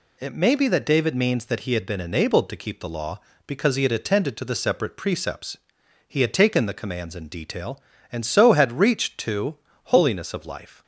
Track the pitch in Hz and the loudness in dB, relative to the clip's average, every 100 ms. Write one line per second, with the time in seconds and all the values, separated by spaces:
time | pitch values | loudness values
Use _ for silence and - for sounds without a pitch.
0 | _ _ 143 143 190 277 269 170 113 160 | _ _ -10 0 2 2 2 2 2 2
1 | 156 127 123 123 - 113 - 117 95 98 | 2 0 0 0 -2 -4 0 -2 0 -4
2 | 87 104 233 160 107 90 - 101 85 80 | -2 0 4 2 2 -8 -8 -8 -8 -6
3 | 78 85 _ _ - 139 151 131 135 113 | -6 -8 _ _ -12 -2 0 0 0 -2
4 | - 202 156 113 120 120 110 - 107 - | 0 0 0 -6 -6 -4 -2 -2 -6 -4
5 | 202 180 - 78 - - _ _ _ _ | -4 -2 -4 -6 -12 -14 _ _ _ _
6 | _ 139 120 - 214 170 104 95 104 87 | _ -2 0 4 4 4 0 -4 -6 -6
7 | 85 85 78 85 78 92 92 139 _ _ | -6 -10 -10 -10 -10 -8 -8 -10 _ _
8 | _ 120 113 - 240 151 127 120 220 226 | _ -8 0 6 6 6 4 4 2 2
9 | - - - 104 123 160 _ _ - 170 | -6 -6 -4 -2 -4 -8 _ _ 2 4
10 | 151 95 80 85 82 71 - - | 4 0 -6 -10 -8 -12 -14 -20